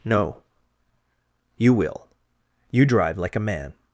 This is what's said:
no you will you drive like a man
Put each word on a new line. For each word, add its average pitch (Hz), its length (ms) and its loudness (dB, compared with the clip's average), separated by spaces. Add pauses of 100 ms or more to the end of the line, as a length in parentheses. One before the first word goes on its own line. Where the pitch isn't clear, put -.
no 104 340 -2 (1200)
you 120 160 4
will 95 340 -4 (640)
you 127 140 4
drive 90 340 2
like 90 180 -6
a 107 40 -2
man 82 340 -6 (200)